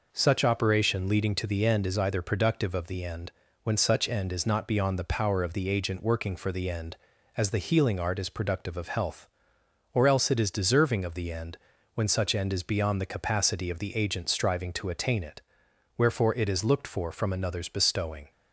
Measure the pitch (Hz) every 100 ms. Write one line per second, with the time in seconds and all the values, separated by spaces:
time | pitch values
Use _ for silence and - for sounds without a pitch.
0 | _ - 147 131 127 117 110 107 107 101
1 | 95 107 107 101 104 101 110 110 95 98
2 | 98 95 - 98 110 - 101 92 85 92
3 | 87 82 85 _ _ _ - 110 - 110
4 | - 113 95 90 113 107 - 104 95 92
5 | 87 - 107 95 87 95 92 101 95 92
6 | 110 117 104 90 98 92 92 85 82 -
7 | _ _ _ - 104 104 - 165 135 95
8 | 87 95 95 - 101 95 - 87 85 -
9 | 87 - - _ _ _ _ _ _ 123
10 | 135 135 - 120 104 - 92 131 156 107
11 | 90 85 85 82 82 - _ _ _ -
12 | 107 - 101 104 95 92 - 101 104 98
13 | 95 - - 107 - 90 90 85 101 110
14 | 101 92 85 - 101 90 90 - 95 87
15 | - 113 76 - _ _ _ _ _ -
16 | 117 - 113 120 101 92 110 139 - -
17 | 85 - 101 92 92 87 85 98 - -
18 | 82 73 73 _ _